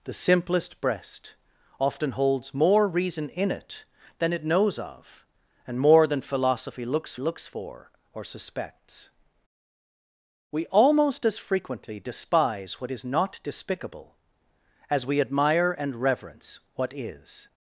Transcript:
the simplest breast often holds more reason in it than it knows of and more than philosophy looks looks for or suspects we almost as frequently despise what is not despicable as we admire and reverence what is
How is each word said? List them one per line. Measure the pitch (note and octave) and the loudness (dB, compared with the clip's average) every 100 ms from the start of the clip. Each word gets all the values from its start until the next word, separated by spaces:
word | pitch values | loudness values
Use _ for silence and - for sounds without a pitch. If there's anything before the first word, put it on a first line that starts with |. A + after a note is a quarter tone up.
the | - | -2
simplest | A#2 - F3+ F3 F3+ - - | 2 4 4 2 -2 -2 -2
breast | C3+ G2+ - - - - _ _ _ _ | -2 -2 -6 -10 -10 -20 _ _ _ _
often | C3+ - D3 | -2 -2 -4
holds | A#2 C3+ C3+ B2 | 0 0 0 -4
more | C3+ E3 G#3 G#3 | 0 4 4 2
reason | E3+ F#3 E3 D3+ | 0 0 -2 -2
in | F3 G3 | -4 -4
it | A2 - - - _ - _ | -4 -8 -16 -16 _ -20 _
than | E3 | -4
it | E3+ | -2
knows | D#3 F3 G#3 - | 0 2 2 -2
of | E2+ C2+ - - _ _ _ _ - | -6 -14 -20 -20 _ _ _ _ -10
and | B2 | 2
more | D3 D#3+ D#3 | 8 8 6
than | C#3 | 0
philosophy | - C3+ C3 B2 - B2 | -4 -2 0 0 -4 -6
looks | A#2+ D3+ - - | -4 -2 -2 -2
looks | C#3+ E3+ - | -4 -4 -8
for | A2+ F2+ B1 - _ _ | -8 -10 -14 -20 _ _
or | A2 | -10
suspects | G2+ A2+ - - F#2 _ - - - _ _ _ _ _ _ _ _ _ _ _ _ _ _ | -8 -4 -4 -4 -8 _ -8 -8 -8 _ _ _ _ _ _ _ _ _ _ _ _ _ _
we | D3+ E3 | -6 2
almost | G3 C4 D4+ D4 - | 6 6 6 2 2
as | A3+ - | 0 -2
frequently | - F#3+ - A#2+ - G#2+ | -2 -2 -2 -10 -8 -8
despise | B2 - - E3 C3+ G#2 F#2+ - | -2 -2 2 4 4 -2 -6 -6
what | B2+ | -4
is | B2+ B2+ | -6 -2
not | C#3 G3 - | -2 -2 -4
despicable | D3 - - F#3 G#2 D#2 D2+ _ _ _ _ _ _ _ _ | -4 -4 -2 -6 -6 -12 -20 _ _ _ _ _ _ _ _
as | C#3+ B2 | -2 2
we | C#3+ | 0
admire | B2 C#3 D3 E3 F3 | 2 2 2 4 0
and | E3+ C#3+ A#2 | -2 -6 0
reverence | C3+ B2 F2 - - - _ - | 0 0 -6 -6 -6 -6 _ -6
what | B2+ | -6
is | C#3+ A2+ D2 - - - _ _ | -6 -10 -10 -6 -6 -8 _ _